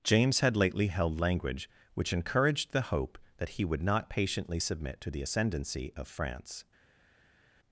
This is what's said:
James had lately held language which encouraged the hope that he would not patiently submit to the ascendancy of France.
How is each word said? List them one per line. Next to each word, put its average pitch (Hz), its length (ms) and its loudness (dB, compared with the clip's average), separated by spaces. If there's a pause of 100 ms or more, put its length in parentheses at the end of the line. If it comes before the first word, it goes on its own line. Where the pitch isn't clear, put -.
James 120 360 6
had 123 180 2
lately 101 300 4
held 82 340 0
language 82 480 0 (240)
which - 200 -2
encouraged 135 580 0
the 135 100 0
hope 71 380 -2 (180)
that - 120 -2
he - 160 -2
would 80 180 0
not 101 260 0
patiently 95 520 -2
submit 78 440 -4
to - 80 -6
the 69 140 -4
ascendancy 71 760 -2
of 67 100 -8
France. - 600 -8 (1080)